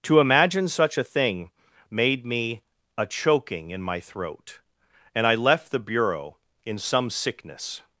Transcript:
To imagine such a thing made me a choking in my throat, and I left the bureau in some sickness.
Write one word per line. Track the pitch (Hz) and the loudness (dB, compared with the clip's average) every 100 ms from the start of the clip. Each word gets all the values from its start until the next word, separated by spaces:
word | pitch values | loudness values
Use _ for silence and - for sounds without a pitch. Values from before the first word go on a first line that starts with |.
To | - 156 | 6 6
imagine | 135 139 175 185 185 | 8 6 6 2 -2
such | - 156 - | 0 0 0
a | |
thing | 127 143 127 90 85 _ _ _ _ | -2 0 0 -2 -10 _ _ _ _
made | 107 123 135 | -2 0 0
me | 120 120 117 113 _ _ _ - | -4 -6 -6 -10 _ _ _ -8
a | |
choking | 107 - 160 151 - 87 82 | -6 -2 0 0 0 -10 -10
in | 92 | -8
my | 92 90 | -6 -8
throat, | - 98 85 - - - _ _ _ _ _ | -10 -10 -10 -10 -20 -20 _ _ _ _ _
and | 117 113 | 0 0
I | |
left | 113 123 160 - | 2 4 2 0
the | 131 | -8
bureau | 104 113 107 80 73 _ _ _ | -4 -2 -2 -2 -10 _ _ _
in | 113 104 | -10 -8
some | - 127 123 | -2 -2 -2
sickness. | - 135 - - 69 - - _ _ | -4 -6 -8 -18 -14 -14 -14 _ _